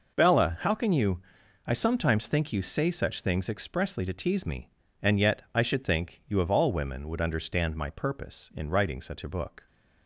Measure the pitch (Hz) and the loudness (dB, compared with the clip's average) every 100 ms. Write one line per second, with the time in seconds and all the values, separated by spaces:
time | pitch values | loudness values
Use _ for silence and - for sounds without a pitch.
0 | _ - 175 202 82 82 - 220 220 165 | _ 4 6 6 4 2 -2 0 2 4
1 | 101 90 - _ _ _ - 120 - 247 | 2 0 -6 _ _ _ -4 0 2 2
2 | 143 110 - 151 147 101 - - 165 180 | 2 2 2 -2 0 -2 0 0 0 0
3 | 82 - 98 90 - 107 - 175 196 - | -2 -2 0 0 -2 -4 -4 -2 -2 -2
4 | 92 90 175 190 87 65 - _ _ _ | -4 -2 -2 -2 -2 -6 -10 _ _ _
5 | 101 101 104 - _ 117 117 131 - 82 | 2 4 2 0 _ -2 0 0 0 -2
6 | 85 - _ 101 90 104 156 85 69 65 | -2 -12 _ 0 2 2 2 0 -4 -6
7 | 76 80 82 80 - 87 82 78 73 - | -8 -2 -2 -2 -2 -2 -2 -2 -6 -4
8 | 139 139 - - - - 76 92 98 65 | -6 -6 -10 -12 -12 -8 -2 0 0 -4
9 | - 73 73 90 - - _ _ _ _ | -10 -10 -8 -6 -8 -12 _ _ _ _